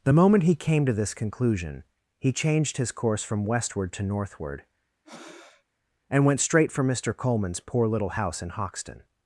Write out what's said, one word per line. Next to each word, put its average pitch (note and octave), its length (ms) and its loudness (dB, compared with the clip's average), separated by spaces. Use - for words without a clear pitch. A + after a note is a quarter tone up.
The C3+ 100 4
moment F#3 320 6
he E3+ 120 4
came D3+ 300 0
to B2+ 80 2
this G2+ 180 -2
conclusion, G2 720 -4
he C3+ 140 0
changed D#3 460 0
his B2 120 -2
course A2 320 -2
from G#2 220 -4
westward G#2 500 -2
to - 80 -8
northward, F#2+ 600 -6
and C#3 160 6
went C#3 160 4
straight D#3+ 320 2
for C#3 100 0
Mister B2+ 300 -2
Coleman's G#2+ 480 -2
poor A#2+ 260 0
little G#2+ 320 -2
house F#2+ 240 -4
in F2 80 -8
Hoxton. E2 540 -10